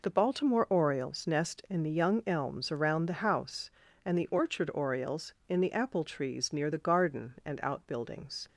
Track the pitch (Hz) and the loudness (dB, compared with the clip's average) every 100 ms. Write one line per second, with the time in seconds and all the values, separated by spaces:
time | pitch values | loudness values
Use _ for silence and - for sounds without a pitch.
0 | 196 - 226 - 285 233 - 185 151 135 | 2 4 4 2 2 2 4 4 4 2
1 | 131 139 - 156 165 - - 180 156 156 | -2 -4 0 0 0 -6 -6 -2 0 2
2 | 170 220 202 165 127 135 127 147 151 156 | 2 2 0 0 -2 -4 -6 0 2 2
3 | 165 165 214 151 131 - - _ - _ | 0 0 0 0 -2 -12 -14 _ -20 _
4 | - 175 - 254 320 - 160 - 139 131 | -2 -2 2 0 0 0 -2 0 0 0
5 | 131 151 - _ _ 180 180 214 262 175 | -2 -4 -8 _ _ 0 2 0 -2 -2
6 | 156 - 139 123 - 147 147 151 - 175 | -4 -4 -6 -4 -4 -2 -2 -2 2 4
7 | 180 131 117 - 156 139 135 143 _ 120 | 4 0 -10 -10 -8 -4 -4 -4 _ -6
8 | 117 - 139 - - | -6 -10 -10 -12 -12